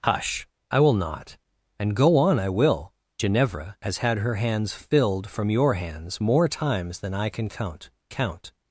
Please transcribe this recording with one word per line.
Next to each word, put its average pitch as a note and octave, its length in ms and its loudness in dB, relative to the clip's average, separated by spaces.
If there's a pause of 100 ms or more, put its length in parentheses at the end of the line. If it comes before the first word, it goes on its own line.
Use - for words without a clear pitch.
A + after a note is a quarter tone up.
"Hush, - 440 -2 (240)
I B2+ 80 2
will C#3+ 160 6
not: D#2+ 420 -4 (400)
and G#2 200 -2
go D3+ 200 6
on D3+ 220 4
I G2 100 -2
will: G2 440 0 (240)
Ginevra G#2 680 0
has G2 140 -4
had A#2 220 0
her A2+ 160 -2
hands G#2+ 380 -2
filled G#2 560 0
from G#2+ 220 -2
your B2 240 2
hands E2+ 480 -6
more C3 260 4
times G2+ 520 -4
than F#2+ 160 -4
I G#2 140 -2
can A2 200 -4
count - 400 -8 (220)
count. F#2+ 400 -6 (200)